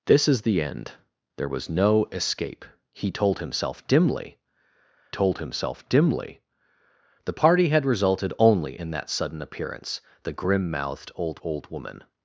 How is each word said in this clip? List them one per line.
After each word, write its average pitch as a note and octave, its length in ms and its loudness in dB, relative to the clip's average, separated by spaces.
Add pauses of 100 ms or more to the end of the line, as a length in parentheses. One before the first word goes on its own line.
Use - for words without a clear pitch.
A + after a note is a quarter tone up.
This C#3+ 220 4
is C3+ 140 2
the G2 200 2
end. C2+ 320 -8 (440)
There C#2+ 100 -4
was C2+ 220 -6
no G#2 420 2
escape, - 540 -6 (280)
he G2 180 -4
told G2+ 280 0
himself C#2 480 -6
dimly D#3 500 2 (720)
told F#2+ 300 0
himself C2 500 -8
dimly! C3 520 0 (840)
The F2+ 80 -4
party E3+ 360 4
had D3+ 160 2
resulted G2 540 2
only F#2 360 6
in D#2+ 180 -8
that D2 180 -6
sudden D#2 320 -4
appearance, - 600 -8 (240)
the D2+ 80 -6
grim F#2 380 0
mouthed C#2 460 -6
old E2 260 -4
old D#2 280 -6
woman. G#1+ 360 -10 (200)